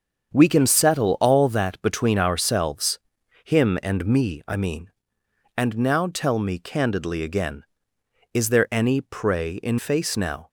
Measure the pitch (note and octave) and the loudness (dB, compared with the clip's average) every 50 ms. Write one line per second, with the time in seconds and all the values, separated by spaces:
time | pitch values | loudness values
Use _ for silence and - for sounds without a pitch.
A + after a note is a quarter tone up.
0 | _ _ _ _ _ _ - - - E3+ - - C3+ A#2+ - - - D#3 D#3 D3 | _ _ _ _ _ _ 6 6 6 6 6 4 4 4 4 4 4 2 2 2
1 | A2+ F#2+ - - - B2 C3+ C#3 C#3+ B2+ A2 A2 G2 F#2 - - - A2 - - | 0 0 2 2 4 4 6 4 4 2 2 -2 -2 -2 -6 -4 -4 -4 -2 0
2 | B2 A#2 G#2+ G2+ F2+ F2+ F2 E2 - - A#2 G2+ E2 D#2 D2 - - - - - | 0 0 2 2 2 0 0 -2 -2 -2 0 0 0 -2 -4 -4 -4 -6 -6 -6
3 | _ _ _ _ _ _ _ _ _ - D#3 D#3+ C3+ G#2+ F#2 - - G2 G2 F#2+ | _ _ _ _ _ _ _ _ _ 0 2 4 4 4 0 -2 -2 -4 -4 -2
4 | F2 G2 B2 C3+ C3 G2+ D#2+ C#2+ - - G2+ G2+ G2 F2+ D#2+ D2+ E2+ - _ _ | 0 0 0 2 0 -2 -6 -8 -8 -6 -4 -4 -2 -4 -4 -8 -12 -18 _ _
5 | _ _ _ _ _ _ _ _ _ _ _ - B2 A#2+ G#2+ A2+ A#2+ C3 C#3+ D#3+ | _ _ _ _ _ _ _ _ _ _ _ -4 -4 -2 -2 -2 -2 0 0 -2
6 | F3+ F3+ F3 - - C#3+ A#2 A2 G#2 G2 F#2 F2 _ - - D#3 C3+ A#2+ G2 F#2 | -2 -4 -6 -4 -2 0 0 0 -2 -2 -4 -6 _ -8 -4 -2 -2 0 -2 -2
7 | D#2+ E2+ E2+ E2 D#2 D#2+ E2+ G2+ F#2 D2 C#2+ C#2+ - _ _ _ _ _ _ _ | -4 -4 -4 -4 -6 -4 -4 -4 -4 -4 -6 -12 -18 _ _ _ _ _ _ _
8 | _ _ _ _ _ _ _ A#2+ A2+ A2 B2 A#2 A2 - - A2+ A2+ B2 C3 C3+ | _ _ _ _ _ _ _ -4 0 2 2 2 2 2 0 0 0 0 0 -2
9 | - _ - - - G#2+ F#2 E2+ E2 E2 F2+ G#2+ - A#2+ A#2 A#2 - - D3 D#3 | -4 _ -14 -4 -2 -2 -2 -2 -4 -6 -8 -8 -6 -4 -4 -4 -2 -2 -2 -2
10 | D#3+ - - A2 F#2 D#2+ C#2+ D2 - _ | -2 -4 -4 -4 -4 -4 -6 -8 -12 _